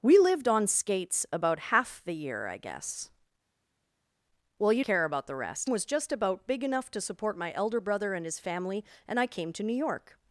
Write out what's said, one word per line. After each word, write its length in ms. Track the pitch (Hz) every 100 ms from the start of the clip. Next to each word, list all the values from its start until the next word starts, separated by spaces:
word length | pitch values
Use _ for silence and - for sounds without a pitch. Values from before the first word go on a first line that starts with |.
We 140 | 233 392
lived 300 | 370 359 247
on 180 | 220
skates 600 | 202 - - 190 180 - -
about 280 | 170 165 160
half 420 | - 131 - -
the 100 | -
year, 320 | 160 143 107 101
I 100 | 90
guess. 540 | 95 69 - - - _ _ _ _ _ _ _ _ _ _ _ _ _ _ _
Well 140 | 208
you 100 | 233
care 200 | 262 185
about 220 | 160 143 -
the 80 |
rest; 360 | 135 95 - -
was 160 | 226 -
just 260 | 294 -
about 340 | 262 202 185 -
big 180 | 262
enough 280 | 269 262 -
to 80 | 214
support 380 | - 185 214 175
my 160 | 170 156
elder 240 | 214 233
brother 320 | 196 202 202
and 140 | 185 165
his 120 | -
family, 460 | 185 175 185 202 - - -
and 100 | 240
I 80 | 247
came 280 | - 165
to 100 | -
New 120 | 214 247
York. 420 | 302 170 - - _